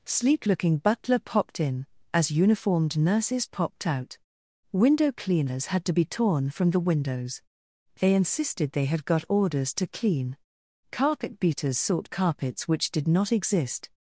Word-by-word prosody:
Sleek 265 0 +2
looking 170 -5 +2
butler 235 - +2
popped 210 -6 -2
in, 135 -3 -2 0.3
as 165 -2 +3
uniformed 170 -2 +2
nurses 220 +10 +1
popped 170 -1 -5
out. 135 -6 -4 0.5
Window 285 +8 +4
cleaners 140 - -2
had 185 -2 -2
to 175 - 0
be 170 0 +3
torn 155 -11 0
from 175 +3 +1
the 185 0 +2
windows 135 -7 -2 0.6
they 190 +1 +4
insisted 185 - 0
they 140 -1 0
had 155 +1 -2
got 160 -2 +1
orders 160 -10 +1
to 185 - -1
clean; 140 - -2 0.6
carpet 270 -6 -1
beaters 145 -7 0
sought 185 -4 -1
carpets 160 -7 -2
which 160 -1 +1
did 155 0 -2
not 195 +7 +2
exist. 190 - 0
175 Hz, 150 wpm, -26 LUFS, 145-205 Hz, 0.6 s, Window